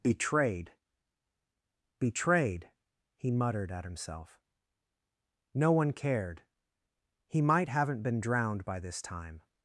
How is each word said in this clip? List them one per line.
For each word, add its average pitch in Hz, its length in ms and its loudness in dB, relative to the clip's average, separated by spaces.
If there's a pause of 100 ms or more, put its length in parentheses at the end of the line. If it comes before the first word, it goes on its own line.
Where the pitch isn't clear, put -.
"Betrayed! 117 680 2 (1300)
Betrayed!" 127 720 0 (460)
he 127 140 -2
muttered 113 400 0
at 90 140 -8
himself. 82 560 -12 (1120)
No 151 200 4
one 151 200 4
cared. 104 500 -4 (840)
He 156 160 0
might 156 260 4
haven't 135 340 0
been 117 180 0
drowned 110 440 0
by 92 160 -4
this 87 220 -8
time. 82 400 -12 (220)